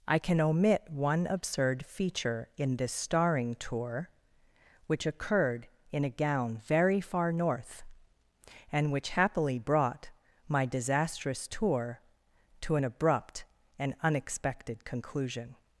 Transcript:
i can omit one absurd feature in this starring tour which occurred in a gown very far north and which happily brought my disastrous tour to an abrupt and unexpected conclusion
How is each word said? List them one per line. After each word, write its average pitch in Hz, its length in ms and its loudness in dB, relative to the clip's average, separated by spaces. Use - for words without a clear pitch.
i 156 120 4
can 165 220 2
omit 170 480 4
one 147 380 0
absurd 135 600 -2
feature 120 720 -4
in 135 200 0
this 123 160 -2
starring 151 640 0
tour 120 520 -6
which 160 200 -2
occurred 143 600 0
in 147 120 0
a 139 40 0
gown 123 560 0
very 185 360 4
far 175 300 0
north 165 520 -2
and 147 180 2
which 139 200 -2
happily 156 480 2
brought 139 520 2
my 139 160 2
disastrous 135 840 -2
tour 120 540 -2
to 156 140 2
an 143 100 4
abrupt 135 600 0
and 139 240 -4
unexpected 135 840 -2
conclusion 123 720 -8